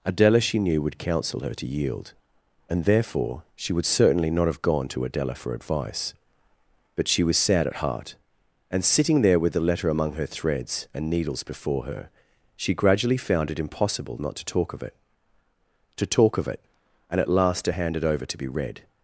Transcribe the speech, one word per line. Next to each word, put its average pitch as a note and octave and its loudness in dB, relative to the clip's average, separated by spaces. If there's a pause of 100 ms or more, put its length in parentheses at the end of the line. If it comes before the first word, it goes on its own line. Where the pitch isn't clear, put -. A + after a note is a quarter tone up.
Adela G#2+ 6
she - 0
knew F2 2
would D2+ -2
counsel E2 -4
her B1 -6
to - -8
yield, C2 -4 (540)
and E2+ -2
therefore D#2+ 2 (120)
she - -6
would E2+ 0
certainly E2 4
not E2+ 2
have - -2
gone D2 0
to B1+ -4
Adela B1+ -4
for - -8
advice. A#1 -6 (800)
But E2+ 0
she - 2
was E2 2
sad E2+ 2
at - -6
heart; B1+ -6 (560)
and F#2 -2
sitting D3+ 4
there F#2 6
with E2 2
the F2 0
letter E2+ 2
among D#2 0
her D#2 -4
threads C#2 -4
and D2+ -4
needles D#2+ -2
before C#2 -4
her, A1 -10 (460)
she - -2
gradually G2 2
found D#2+ -2
it D#2 -6
impossible - -4
not D2 -6
to - -14
talk - -2
of D2 -12
it A#1 -10 (1040)
to G2 -2
talk - 4
of - -4
it, - -8 (460)
and F2+ 0
at - 0
last F2+ 2
to F2+ -2
hand E2+ -2
it D#2 -2
over D2+ 0
to - -10
be C2+ -6
read. B1+ -6 (200)